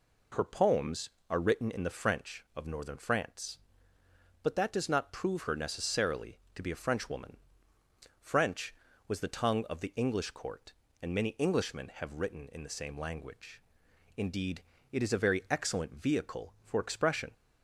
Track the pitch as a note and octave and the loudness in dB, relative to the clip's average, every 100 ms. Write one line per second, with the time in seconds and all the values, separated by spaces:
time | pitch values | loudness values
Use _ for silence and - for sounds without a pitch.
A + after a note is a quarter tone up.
0 | _ _ _ - - - G3 E2+ D2 E2 | _ _ _ -2 -2 4 6 6 2 -4
1 | - _ _ F2+ F2 - A2+ - F2 - | -8 _ _ 2 4 2 0 -2 -2 0
2 | A2+ D#2+ - - _ - D#2 D2+ C#2+ C#2 | 0 0 -6 -16 _ -10 -6 -6 -6 -8
3 | - A#2 - - - - _ _ _ _ | 0 0 0 -10 -12 -12 _ _ _ _
4 | _ _ - _ D#3 F3+ G#3+ G3 E3 C#3+ | _ _ -20 _ 0 2 0 0 2 2
5 | - - F#3+ F#3 - D2+ D2+ - - - | 0 -2 0 0 -2 -2 -2 -2 0 2
6 | G2 C2 A1+ - _ - F#2 D#2+ - A#2+ | 4 2 -4 -14 _ -6 -4 -2 0 0
7 | - C2+ - - _ _ _ _ _ _ | -2 -6 -8 -16 _ _ _ _ _ _
8 | - _ - C#3+ C#3+ F2+ - - _ _ | -20 _ 2 4 4 0 -8 -12 _ _
9 | - G2+ F#2+ - A#2 A2 A2+ E2+ F#2+ - | -4 -2 -2 2 2 4 0 -6 -4 0
10 | B2+ G#2+ - - - G#1 - _ _ _ | 2 2 -2 -6 -8 -8 -16 _ _ _
11 | F2 F#2 A2 - D#3+ D#3 - D2 C2+ - | -2 0 0 0 2 2 0 -6 -10 -8
12 | D2+ D2 F#2 D#2+ C#2 E2 D2 - D2 C#2+ | -8 -2 -2 -4 -10 -10 -10 -8 -8 -4
13 | D#2 D#2+ C2+ - - - _ _ _ _ | -4 -6 -8 -14 -18 -20 _ _ _ _
14 | _ - G2 F#2+ F#2 F2 - _ _ C3 | _ -4 -2 0 -2 -2 -10 _ _ 0
15 | A#2 G#2+ G2+ F#2+ - D3+ - F#2+ D#2+ D2 | 2 6 6 4 2 0 2 0 -2 -2
16 | C3+ D3 - - - - - F#2 - - | 2 2 0 -8 -8 -16 -2 -2 -2 0
17 | D#3 D#3 - - _ _ | 2 2 -8 -14 _ _